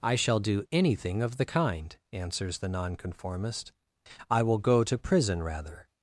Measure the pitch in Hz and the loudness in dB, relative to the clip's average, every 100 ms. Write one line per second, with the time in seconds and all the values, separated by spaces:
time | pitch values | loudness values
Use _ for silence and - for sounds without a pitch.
0 | 113 123 - 110 104 101 - 165 180 104 | 0 0 2 2 2 0 0 2 2 2
1 | 90 101 117 123 131 165 151 82 78 - | -2 -2 -2 -2 0 2 0 -2 -10 -16
2 | _ 98 90 - 95 85 95 92 90 87 | _ -8 -6 -4 -6 -4 -4 -4 -4 -6
3 | 92 - 92 92 110 - - _ _ _ | -8 -8 -8 -4 -4 -6 -12 _ _ _
4 | - - - 117 113 110 113 120 113 123 | -20 -20 0 2 4 2 6 4 4 0
5 | - 185 110 87 82 76 76 - - _ | 2 4 4 0 -2 -6 -10 -16 -20 _